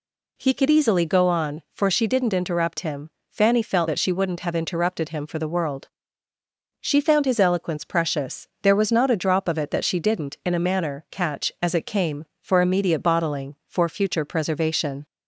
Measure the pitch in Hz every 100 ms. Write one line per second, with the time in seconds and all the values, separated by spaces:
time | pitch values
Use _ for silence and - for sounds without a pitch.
0 | _ _ _ _ 262 262 269 302 277 185
1 | 165 185 180 170 151 151 _ - 196 -
2 | 220 254 240 185 180 170 170 - 165 143
3 | 156 _ _ - 214 240 220 185 160 -
4 | - 180 190 175 180 165 165 170 175 -
5 | 156 160 147 156 156 175 160 139 - _
6 | _ _ _ _ _ _ _ _ - 285
7 | 285 302 277 226 185 175 - 151 - 175
8 | 170 160 139 - - _ 196 202 214 226
9 | 262 208 190 185 185 160 147 - - 180
10 | 208 214 143 - - 175 175 190 160 139
11 | _ - 170 143 - _ 175 165 - 214
12 | 170 147 160 _ - 185 180 185 190 156
13 | 175 165 160 143 135 147 _ - 170 -
14 | 196 175 147 165 156 151 160 - 147 139
15 | 147 _